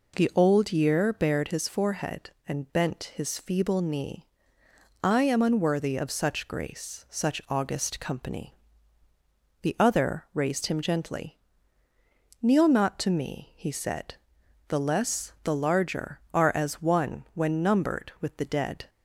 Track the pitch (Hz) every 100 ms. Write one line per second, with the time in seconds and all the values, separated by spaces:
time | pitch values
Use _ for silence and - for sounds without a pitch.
0 | _ - 170 - 185 202 214 160 151 156
1 | 214 220 156 147 147 160 - - 202 190
2 | - - - _ - 143 135 165 170 -
3 | - - 147 - - 185 190 190 170 147
4 | - - _ _ _ _ _ _ _ _
5 | 185 226 277 240 233 233 160 147 143 131
6 | 139 - 151 - - - 80 - - -
7 | _ - 156 - - 139 135 139 - -
8 | - 127 - 117 - _ _ _ _ _
9 | _ _ _ _ _ _ 165 - 220 185
10 | 131 - - 151 139 143 - 160 156 170
11 | - - 160 _ _ _ _ _ _ _
12 | _ _ _ _ 233 277 330 240 196 -
13 | 202 175 131 - - _ 151 - - 78
14 | - - _ _ _ _ _ 147 143 165
15 | 247 - - - - 147 147 180 175 -
16 | - 147 _ 165 160 - 147 - 160 175
17 | 139 143 - - 156 156 180 208 165 -
18 | - - 151 - 139 147 135 - - _